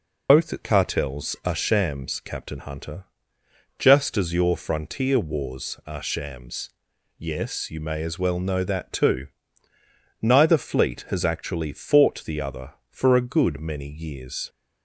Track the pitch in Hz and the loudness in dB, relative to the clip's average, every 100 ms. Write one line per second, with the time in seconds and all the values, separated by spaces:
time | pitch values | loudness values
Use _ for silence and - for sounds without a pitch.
0 | _ _ - 151 - - - 104 92 - | _ _ 4 4 4 -10 2 2 2 0
1 | 69 71 - - - 82 - 107 87 69 | -2 -4 -8 -4 -4 -2 0 2 0 -4
2 | 65 - - 67 - 71 73 69 - 82 | -8 -10 -8 -10 -8 -10 -8 -10 -10 -12
3 | - _ _ _ _ _ _ _ 127 139 | -14 _ _ _ _ _ _ _ 6 6
4 | - - 87 87 87 85 - 78 78 - | 6 -2 0 2 2 0 -2 -4 -4 -4
5 | 131 131 82 76 65 65 - - - 76 | 0 0 0 -4 -4 -8 -10 -12 -10 -8
6 | - - 73 65 60 - - _ _ _ | -6 -6 -6 -10 -12 -12 -12 _ _ _
7 | _ _ 80 78 120 - - 78 78 78 | _ _ -6 -4 -4 -6 -8 -6 -4 -2
8 | 82 - 90 90 92 92 92 95 - - | -4 -2 -2 0 0 0 2 0 -4 0
9 | 143 67 67 _ _ _ _ _ _ _ | 2 2 -6 _ _ _ _ _ _ _
10 | _ _ 113 127 156 165 - 135 76 62 | _ _ 4 6 6 4 2 2 2 -2
11 | - 92 85 82 - 85 80 - - 147 | -6 -2 -2 -2 -4 -4 -4 -6 4 6
12 | 135 - - 76 69 65 67 _ _ - | 6 2 -6 -4 -4 -6 -14 _ _ 0
13 | 131 127 123 165 104 71 80 73 71 76 | 2 4 2 2 2 0 -6 -6 -8 -8
14 | 80 69 64 - - _ _ _ | -8 -8 -10 -10 -12 _ _ _